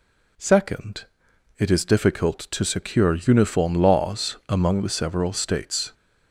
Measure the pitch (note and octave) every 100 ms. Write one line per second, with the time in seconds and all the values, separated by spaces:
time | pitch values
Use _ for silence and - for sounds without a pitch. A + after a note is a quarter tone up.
0 | _ _ _ _ - G3 - - G#2+ -
1 | - _ _ _ _ _ F#2+ F2 - G#2+
2 | G2+ - E2+ - - - F#2+ F#2 - A#2+
3 | F#2 E2 B2 A#2+ G#2 - E2+ E2+ F#2 F2
4 | F2 A2 - - - G2 F2 G2 G2 -
5 | D#2+ F2+ F2+ G2 - E2 - - - _
6 | _ _ _